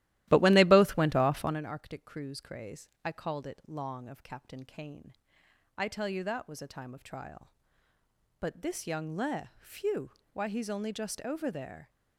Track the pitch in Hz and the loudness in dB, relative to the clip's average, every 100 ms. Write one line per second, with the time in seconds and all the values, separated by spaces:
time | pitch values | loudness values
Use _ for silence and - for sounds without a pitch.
0 | _ _ _ 156 185 196 180 196 202 - | _ _ _ 6 10 10 10 10 8 2
1 | 156 139 131 147 156 156 147 151 - 147 | 2 4 2 2 -4 -4 -8 -12 -12 -16
2 | - 156 139 139 - - 110 - - _ | -12 -12 -10 -12 -14 -12 -12 -14 -18 _
3 | 165 - 170 147 139 - - 151 135 127 | -10 -8 -6 -6 -8 -14 -12 -8 -8 -8
4 | 123 135 - 123 - 131 131 - 151 143 | -12 -16 -14 -14 -12 -16 -16 -14 -14 -14
5 | - _ _ _ _ _ _ - 208 214 | -20 _ _ _ _ _ _ -8 -8 -4
6 | 208 190 185 240 - 151 139 - 127 127 | -4 -4 -4 -6 -8 -14 -12 -12 -14 -16
7 | - 135 - - - _ _ _ _ _ | -14 -12 -12 -16 -20 _ _ _ _ _
8 | _ _ _ _ 170 - 294 359 - 156 | _ _ _ _ -8 -6 -6 -6 -6 -6
9 | 156 160 277 196 - _ - - 403 403 | -4 -4 -4 -4 -10 _ -20 -6 -2 -2
10 | 135 _ _ - 208 214 214 202 214 220 | -6 _ _ -6 -4 -4 -4 -4 -6 -6
11 | 214 - 240 311 311 156 131 80 151 _ | -8 -8 -8 -4 -4 -6 -10 -14 -18 _
12 | _ | _